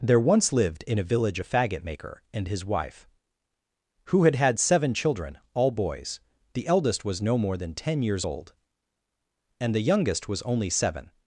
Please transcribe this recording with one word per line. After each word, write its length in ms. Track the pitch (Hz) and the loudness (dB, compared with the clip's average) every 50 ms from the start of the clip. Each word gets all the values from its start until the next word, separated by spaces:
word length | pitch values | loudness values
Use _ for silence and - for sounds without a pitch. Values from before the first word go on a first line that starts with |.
| - | 4
There 160 | 117 123 117 | 6 4 6
once 320 | 117 127 202 220 - - | 6 6 4 4 4 4
lived 320 | 139 127 104 85 80 - - | 2 2 2 2 0 -6 -4
in 100 | - 117 | -2 0
a 60 | 104 92 | 0 0
village 360 | 87 117 117 117 107 87 92 | 0 0 2 2 0 -2 -4
a 40 | |
faggot 420 | 90 - - 123 127 104 95 78 87 | -6 0 0 0 2 0 -2 -6 -6
maker 380 | 82 76 - - - - - _ _ | -8 -10 -8 -10 -14 -14 -16 _ _
and 160 | - 113 95 90 | -8 -6 -4 -4
his 160 | 104 92 90 | -4 -6 -4
wife, 420 | 98 104 87 76 67 - - - _ _ _ _ _ _ _ _ _ _ _ _ _ _ _ _ _ _ _ _ | -4 -2 -2 -4 -6 -10 -18 -20 _ _ _ _ _ _ _ _ _ _ _ _ _ _ _ _ _ _ _ _
who 180 | - - 190 170 | 0 2 6 6
had 100 | 160 139 | 6 4
had 240 | 127 143 131 117 - | 4 2 2 2 0
seven 360 | - - 175 170 143 135 110 | 2 2 2 4 4 0 -2
children, 440 | - - 156 131 95 80 71 71 - _ _ | 0 0 -2 -2 -2 -6 -10 -12 -16 _ _
all 200 | _ 123 127 135 | _ 0 0 0
boys; 500 | 117 107 101 82 71 62 - - - - _ _ _ _ _ _ _ | 0 0 -2 -2 -4 -6 -10 -12 -14 -14 _ _ _ _ _ _ _
the 120 | 127 - | -6 0
eldest 380 | 160 170 196 156 123 101 - - | 2 2 2 2 0 -2 -2 -4
was 160 | 104 92 87 | -6 -4 -2
no 160 | 101 110 123 | 0 0 0
more 220 | 123 104 98 95 87 | 0 0 -2 -2 -4
than 160 | 90 82 80 | -6 -8 -8
ten 280 | - - 156 160 147 | -6 -6 -4 -2 0
years 220 | 123 107 101 92 | 0 0 0 0
old, 320 | 85 87 71 76 76 - _ _ _ _ _ _ _ _ _ _ _ _ _ _ _ _ _ _ _ _ _ _ | -2 -4 -6 -8 -12 -18 _ _ _ _ _ _ _ _ _ _ _ _ _ _ _ _ _ _ _ _ _ _
and 140 | 123 120 110 | -2 0 0
the 80 | 110 | 0
youngest 460 | 110 143 190 208 175 107 82 - - | 2 2 2 2 2 0 -2 -4 -4
was 160 | - 101 92 - | -6 -8 -6 -4
only 260 | 123 123 120 104 90 | -4 -2 -2 -2 -2
seven. 400 | - - - 92 76 67 - - _ _ _ | -2 -2 -2 -2 -4 -6 -14 -14 _ _ _